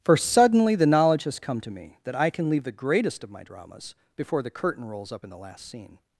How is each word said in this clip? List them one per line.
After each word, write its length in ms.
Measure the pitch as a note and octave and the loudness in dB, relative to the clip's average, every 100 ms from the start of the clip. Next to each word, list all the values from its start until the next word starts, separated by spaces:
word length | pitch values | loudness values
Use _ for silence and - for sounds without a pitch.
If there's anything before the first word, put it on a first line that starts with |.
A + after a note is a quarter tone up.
For 140 | - D#3 | 6 4
suddenly 580 | - - A#3+ A3+ A3 | 4 6 6 6 4
the 120 | G#3+ D3+ | 4 4
knowledge 380 | D3+ D#3+ D#3+ | 6 6 2
has 140 | D3+ - | -2 -8
come 220 | - A#2 | -6 -6
to 80 | A2+ | -8
me 300 | F#2+ D#2+ _ | -14 -16 _
that 100 | - | -10
I 160 | B2+ D#3+ | -2 -2
can 180 | E3 D#3+ | 0 -2
leave 140 | D3+ | -2
the 80 | B2+ | -4
greatest 520 | G#2 C3+ F3+ G#3+ - | -8 -2 0 0 -6
of 60 | G#2 | -14
my 140 | G2+ | -16
dramas 500 | - F#2+ E2+ F#2 - - _ | -16 -18 -18 -18 -18 -20 _
before 260 | - D3 D#3 | -12 -4 -4
the 100 | A#2+ | -6
curtain 340 | - F3+ - | -4 -4 -4
rolls 260 | A#2 G#2 G2+ | -12 -12 -12
up 140 | A2 | -14
in 80 | G2 | -14
the 80 | F2+ | -16
last 320 | F#2+ F2 - | -18 -18 -18
scene. 280 | A#2+ G#2 F2+ _ | -18 -18 -20 _